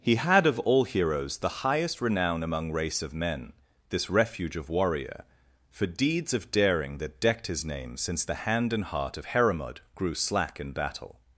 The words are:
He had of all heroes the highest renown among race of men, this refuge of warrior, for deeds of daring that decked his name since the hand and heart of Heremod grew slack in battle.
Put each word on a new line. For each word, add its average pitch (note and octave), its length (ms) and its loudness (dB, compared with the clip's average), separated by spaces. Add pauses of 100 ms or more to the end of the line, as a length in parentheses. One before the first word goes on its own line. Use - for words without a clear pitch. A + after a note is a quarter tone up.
He A#2 120 6
had E3 320 4
of C3+ 120 2
all B2+ 240 6
heroes D#2 540 0
the - 260 -4
highest D#3 380 0
renown F2+ 400 2
among D#2+ 300 -2
race D#2+ 320 -2
of D2 100 -8
men, D#2 400 -4 (380)
this - 180 -2
refuge F#2 460 2
of D2+ 120 -6
warrior, E2 580 -2 (440)
for - 160 -2
deeds C#3+ 480 0
of A#2 160 -4
daring E2+ 480 2
that D2 220 -8
decked A2+ 260 2
his D#2+ 180 -4
name C2+ 340 -8
since - 280 -4
the - 80 -4
hand A2+ 400 -2
and G#2+ 100 -2
heart C#2+ 320 -4
of D2+ 120 -10
Heremod F2 560 0 (160)
grew E2+ 180 -2
slack F2+ 460 -2
in C#2 100 -6
battle. C#2 480 -6 (180)